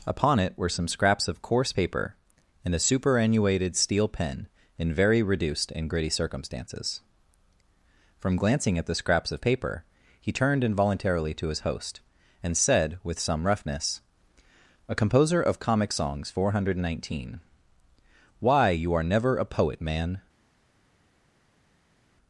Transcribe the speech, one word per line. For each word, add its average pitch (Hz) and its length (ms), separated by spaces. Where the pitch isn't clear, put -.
Upon 127 320
it 92 180
were 90 120
some 85 180
scraps - 400
of - 160
coarse 123 300
paper, 78 440
and 87 100
a 82 40
superannuated 110 960
steel 104 320
pen 80 420
in 82 160
very 107 300
reduced 87 500
and 80 180
gritty 80 200
circumstances. - 920
From 92 180
glancing 98 420
at - 80
the 85 80
scraps - 380
of 73 100
paper, - 460
he 107 120
turned 139 320
involuntarily 95 720
to 82 120
his 78 120
host, - 420
and 85 140
said, 87 460
with 85 160
some 82 260
roughness; 78 560
A 117 80
COMPOSER 147 460
OF - 180
COMIC 107 340
SONGS 71 400
four 101 220
hundred 95 240
nineteen 82 640
Why, 123 320
you 85 240
are 80 80
never 113 340
a 98 80
poet, 80 360
man 82 420